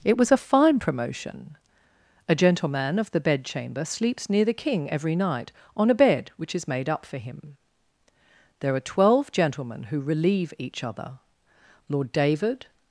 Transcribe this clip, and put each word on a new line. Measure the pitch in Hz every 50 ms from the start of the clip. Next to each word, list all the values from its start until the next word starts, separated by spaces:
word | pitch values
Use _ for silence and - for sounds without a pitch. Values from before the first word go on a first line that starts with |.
| -
It | 190 233
was | 240 247 -
a | -
fine | - - - - 269 294 320 294 233
promotion. | - - 139 123 120 123 - - - - - - - 147 151 _ _ _ _ _ _ _ _ _ _ _ _ _ _
A | - 165
gentleman | 135 180 180 175 - - 147 139 139 135 135 160
of | 214 214 -
the | - 165
bedchamber | 143 165 147 135 127 - - 139 120 123 120 131 160
sleeps | - - - 226 240 247 - - -
near | 196 208 214
the | 220 226
king | - - 311 254 170 143 139
every | 151 147 151 160 160
night, | 175 196 185 143 120 - - _ _ _ _ _
on | - 214 233
a | 247
bed | 214 - 254 156 120 113 - _
which | - 160 - -
is | 180 -
made | - 131 127 131 156
up | 156 - -
for | - -
him. | 131 104 117 - - - 147 143 _ _ _ _ _ _ _ _ _ _ _ _ _ _ _ _ _ _ _ _ _
There | - 139 131
are | 131
twelve | - - - - 190 208 240 269 285 -
gentlemen | - - 170 147 127 - 131 120 113 - 120
who | 107 156 147
relieve | 135 143 160 156 160 180 202 196 175 147 - -
each | 127 127 - - -
other. | 120 104 - - - 131 - _ _ _ _ _ _ _ _ _ _ _ _ _
Lord | - 143 143 135 117
David | - 156 143 147 156 151 202 220 262 254 - _ _ _ _ _